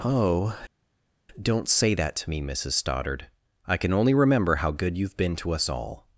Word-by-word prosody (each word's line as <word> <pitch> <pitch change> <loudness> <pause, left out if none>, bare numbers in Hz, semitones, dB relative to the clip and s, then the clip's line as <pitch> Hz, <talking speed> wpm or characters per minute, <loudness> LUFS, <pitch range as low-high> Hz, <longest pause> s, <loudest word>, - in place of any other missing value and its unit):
"Oh, 105 -5 0 0.8
don't 115 -1 -1
say 110 -2 +7
that 75 -6 -3
to - - -4
me, 80 -1 -4
Missus 70 -2 -4
Stoddard. 65 +1 -2 0.4
I - - +1
can 90 - -2
only 110 +8 +3
remember 135 - +4
how 75 +1 -2
good 85 +4 -4
you've 100 0 -5
been 90 -3 -1
to 85 - -5
us 80 0 +1
all." - - -9
90 Hz, 185 wpm, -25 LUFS, 80-110 Hz, 0.8 s, say